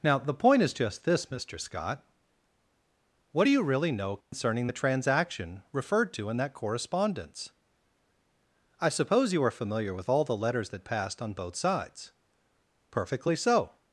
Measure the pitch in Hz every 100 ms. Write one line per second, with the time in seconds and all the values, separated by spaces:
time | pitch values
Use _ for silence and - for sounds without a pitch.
0 | 156 139 131 135 240 277 156 - 113 -
1 | - 170 - 82 - 80 - - 85 139
2 | _ _ _ _ _ _ _ _ _ _
3 | _ _ _ 147 226 277 160 131 165 113
4 | 98 101 _ - 120 117 123 - 135 131
5 | 131 139 175 - 85 95 _ 139 - 208
6 | 214 - 104 117 143 - 107 117 - 175
7 | 208 170 80 - - _ _ _ _ _
8 | _ _ _ _ _ _ _ _ 165 -
9 | 143 220 262 175 123 - 104 110 104 92
10 | 95 139 151 107 113 123 104 98 - 113
11 | - - 110 98 90 - 175 180 87 -
12 | - _ _ _ _ _ _ _ _ -
13 | 92 131 165 160 240 233 95 _ _